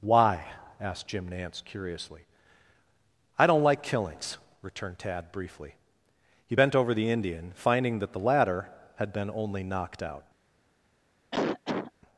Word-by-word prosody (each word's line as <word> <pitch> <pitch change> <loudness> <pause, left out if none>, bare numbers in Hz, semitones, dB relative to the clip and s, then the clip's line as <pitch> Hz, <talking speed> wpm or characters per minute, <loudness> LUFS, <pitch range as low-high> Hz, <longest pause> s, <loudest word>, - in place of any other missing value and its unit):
"Why?" 110 -6 +6 0.3
asked 100 0 -6
Jim 95 -4 -6
Nance 90 -1 -8
curiously. 90 -5 -10 1.1
"I - - +9
don't 160 -3 +7
like 145 0 +5
killings," 115 - -3 0.2
returned 90 -2 -9
Tad 90 -3 -7
briefly. 90 -2 -11 0.7
He - - -3
bent 135 +3 +7
over 120 -2 +5
the 110 +1 +1
Indian, 90 -6 -2
finding 120 +1 +2
that 100 - -5
the - - -6
latter 95 -7 +3 0.3
had 105 -1 -4
been 105 -1 -3
only 105 -3 -4
knocked 95 -2 -5
out. - - -8
100 Hz, 130 wpm, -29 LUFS, 90-115 Hz, 1.1 s, I